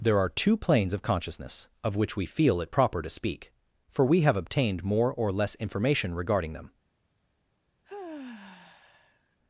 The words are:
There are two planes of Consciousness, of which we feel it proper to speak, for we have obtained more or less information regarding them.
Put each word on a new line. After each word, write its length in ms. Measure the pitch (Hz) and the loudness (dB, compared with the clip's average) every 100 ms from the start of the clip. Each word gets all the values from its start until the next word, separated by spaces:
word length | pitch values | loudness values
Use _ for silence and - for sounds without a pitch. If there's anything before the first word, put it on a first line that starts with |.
There 140 | 110 104 | 4 2
are 120 | 92 | 2
two 280 | - 202 220 | 2 2 2
planes 360 | - 135 95 | 4 4 4
of 100 | 95 | -2
Consciousness, 640 | - 92 - - 65 - - _ | 0 -2 -2 -8 -4 -6 -6 _
of 120 | 110 | -2
which 220 | 101 107 - | 0 0 0
we 80 | |
feel 340 | 90 - 151 87 | -4 2 4 4
it 120 | 82 | 0
proper 320 | - 123 87 | 2 2 0
to 80 | 80 | -4
speak, 420 | - 107 73 - _ _ _ _ | -4 -4 -6 -14 _ _ _ _
for 160 | - 127 | 0 4
we 160 | 180 | 4
have 160 | 151 101 | 4 0
obtained 440 | 82 - 117 90 | -2 -2 0 -2
more 300 | 95 104 123 | 0 2 0
or 180 | 135 107 | 0 -2
less 260 | 95 101 - | 0 -2 -2
information 600 | 104 101 123 147 92 85 | -6 -2 0 0 -2 -4
regarding 380 | 90 101 80 | 0 0 -2
them. 180 | 76 - _ _ _ _ _ _ _ _ _ _ _ _ 403 359 302 262 220 196 180 175 - _ _ _ _ _ _ | -8 -14 _ _ _ _ _ _ _ _ _ _ _ _ -14 -12 -12 -14 -16 -18 -20 -20 -20 _ _ _ _ _ _